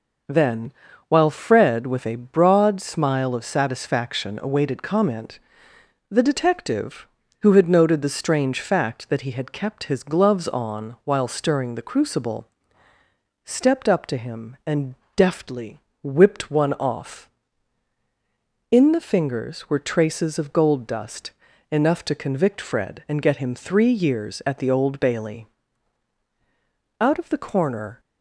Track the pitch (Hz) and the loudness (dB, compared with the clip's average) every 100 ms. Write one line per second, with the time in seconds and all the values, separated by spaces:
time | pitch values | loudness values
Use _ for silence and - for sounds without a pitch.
0 | _ _ - 143 139 113 117 _ - - | _ _ -2 0 2 -2 -10 _ -20 -20
1 | _ 160 156 - - 226 170 117 127 127 | _ 4 4 0 4 6 6 2 -4 -4
2 | 113 117 123 160 175 196 208 190 - - | -4 -8 -4 2 6 6 4 0 -8 -2
3 | 143 131 131 123 - 151 139 127 - 123 | 0 0 0 -4 -4 -2 -2 -4 -4 -4
4 | 117 - 98 104 139 143 143 127 - 208 | -2 -6 -6 -8 -2 0 0 -4 -4 0
5 | 196 113 113 - _ _ - - _ _ | 0 -2 -12 -20 _ _ -20 -20 _ _
6 | _ 208 269 285 349 359 - 107 107 - | _ 0 2 2 0 0 -4 -4 -6 -12
7 | - _ _ _ 214 196 170 175 165 160 | -20 _ _ _ 6 6 6 4 4 2
8 | 139 - - 151 135 127 - 190 113 - | -2 -4 -2 0 0 -4 -2 -2 -2 -6
9 | - 139 135 120 127 - 208 _ - 135 | -6 -4 -4 -8 -10 -8 -8 _ -6 -6
10 | - 160 202 196 160 127 113 107 110 127 | -2 2 2 2 -2 -4 -4 -6 -10 -12
11 | - 139 123 - - 143 123 117 - 269 | -4 -2 -2 -4 -2 -2 -4 -8 -4 -2
12 | 302 147 117 110 - _ _ _ _ _ | -2 -4 -6 -8 -12 _ _ _ _ _
13 | _ _ _ _ - - 254 262 - 175 | _ _ _ _ -14 0 0 2 2 0
14 | - 135 120 113 113 127 - 147 135 127 | -2 -8 -6 -10 -14 -12 -4 -4 -4 -12
15 | _ - 185 - - 123 110 - _ _ | _ 2 2 2 -12 -12 -12 -16 _ _
16 | 147 139 202 - - 147 147 139 135 113 | -6 4 4 4 -4 0 0 0 -2 -4
17 | - - - _ _ _ _ _ _ _ | -10 -20 -20 _ _ _ _ _ _ _
18 | _ _ _ _ _ _ _ 240 285 330 | _ _ _ _ _ _ _ 6 6 4
19 | - 190 147 117 120 - - 147 - - | 0 0 0 -4 -8 -14 -4 -4 0 2
20 | 160 - 160 156 147 - 156 143 110 113 | 2 0 -4 -4 -2 2 2 2 -2 -8
21 | 110 - - _ _ _ _ 151 151 170 | -8 -14 -18 _ _ _ _ 0 2 0
22 | - 147 143 135 196 - - 120 98 - | -4 -6 -4 0 0 0 -6 -4 -4 -10
23 | - 147 147 139 131 123 - 190 233 233 | -6 0 0 0 -4 -6 0 2 4 2
24 | 165 120 107 - - 135 131 131 139 135 | 0 -2 -6 -6 -6 -2 0 0 0 0
25 | 135 117 107 107 110 _ _ _ _ _ | 0 0 -8 -12 -18 _ _ _ _ _
26 | _ _ _ _ _ _ _ _ _ _ | _ _ _ _ _ _ _ _ _ _
27 | 240 311 - 302 - 202 151 113 107 120 | 0 0 -4 -6 -2 0 0 -4 -10 -14
28 | _ _ | _ _